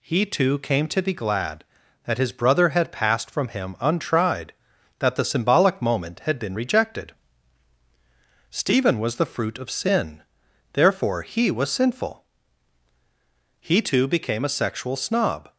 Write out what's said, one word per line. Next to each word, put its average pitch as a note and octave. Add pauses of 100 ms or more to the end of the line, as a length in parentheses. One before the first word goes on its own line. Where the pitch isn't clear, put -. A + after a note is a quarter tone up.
He, F#3+
too, C#3
came C#3+
to F3+
be F#3+
glad F#2+ (420)
that A#2
his B2
brother D3+
had E3
passed A2
from C3
him F#2+
untried, D3 (460)
that B2+
the B2+
symbolic C3+
moment G2
had D3
been G2
rejected. G3+ (1400)
Stephen A3
was A2+
the D#3+
fruit A2+
of B2+
sin; G2+ (480)
therefore C3+
he A3+
was A#2+
sinful, - (1400)
He, A2+
too, C3
became C3+
a C#3+
sexual B2+
snob. C3+ (100)